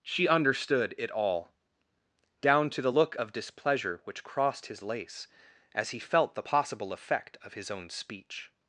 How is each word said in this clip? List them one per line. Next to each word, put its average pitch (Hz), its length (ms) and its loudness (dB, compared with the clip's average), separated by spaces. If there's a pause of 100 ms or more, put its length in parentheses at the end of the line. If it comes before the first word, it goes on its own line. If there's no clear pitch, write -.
She - 240 0
understood 139 680 2
it 117 140 -6
all, 95 380 0 (920)
down 143 300 6
to - 100 -4
the 127 100 4
look 151 260 4
of 110 200 -6
displeasure 117 720 -2
which - 180 -10
crossed - 440 -2
his 107 160 -12
lace 107 440 -8 (460)
as 107 180 -2
he 117 80 -8
felt - 360 2
the 107 80 -6
possible 110 520 0
effect - 500 -4
of - 120 -16
his 101 160 -10
own 92 200 -8
speech. - 600 -12 (180)